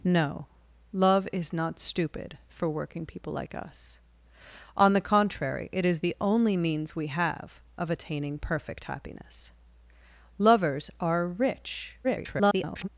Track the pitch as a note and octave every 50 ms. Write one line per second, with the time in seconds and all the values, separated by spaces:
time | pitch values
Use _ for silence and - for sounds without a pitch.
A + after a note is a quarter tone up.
0 | - F3+ F3+ E3+ D#3 C#3+ - - D3 _ _ _ _ _ _ _ _ _ - F#3+
1 | F#3+ F#3+ F#3+ G3 F#3+ - - F#3 E3 - - E3 E3 E3 - - - - - -
2 | E3+ D3+ - - - - D#3+ - - _ - - F3+ D#3+ D3+ D3+ D3 - - E3+
3 | E3 - - - - D#3 D3+ C#3 - - - - - - - - - - - -
4 | - _ _ _ _ _ - - - - - - - - - - G3 G3 G3 G3
5 | F#3+ - G#3 G#3 G#3 G3 - - D3 C3+ C3+ - - - - F#3+ F3 F3+ F3 D#3
6 | F3 F3 - _ - G3 G#3+ A#3 A#3 A3 G3 F3+ E3+ E3 D#3 D3+ D#3 D3+ - E3
7 | D3+ D3+ C3+ E3 F3 D#3+ - - - - - - - - - - F3 D#3+ E3+ -
8 | - - D#3 D3 C#3+ C#3+ D3 D3 - - E3 D3+ - - - - - - C3+ C#3
9 | - - - - - - - - - - - - - - - - - - - -
10 | - - - - - - - - G3+ A3 A#3 G#3+ F3+ D3+ C3+ D3 - - - -
11 | F3+ E3 E3+ E3+ F3 F3+ F3 F#3+ B3+ B3+ - - - - - - - - - -
12 | - C4 - - - - - C3 G3+ G3+ G3+ F#3+ - D#3+ - - - G3 -